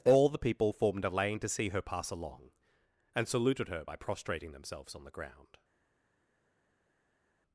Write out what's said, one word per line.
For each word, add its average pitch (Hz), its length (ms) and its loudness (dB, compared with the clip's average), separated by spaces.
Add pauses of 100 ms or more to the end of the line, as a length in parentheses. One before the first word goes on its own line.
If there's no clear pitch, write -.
All 135 260 8
the 147 100 -2
people 107 340 2
formed 98 320 2
a 95 60 0
lane 101 300 0
to 113 80 -6
see 107 200 -2
her 95 120 -2
pass 90 280 -6
along, 76 420 -10 (640)
and 113 140 0
saluted 123 400 0
her 82 180 -8
by 73 140 -12
prostrating 82 560 -6
themselves 71 420 -14
on 78 80 -14
the 67 80 -16
ground. 69 480 -14 (2000)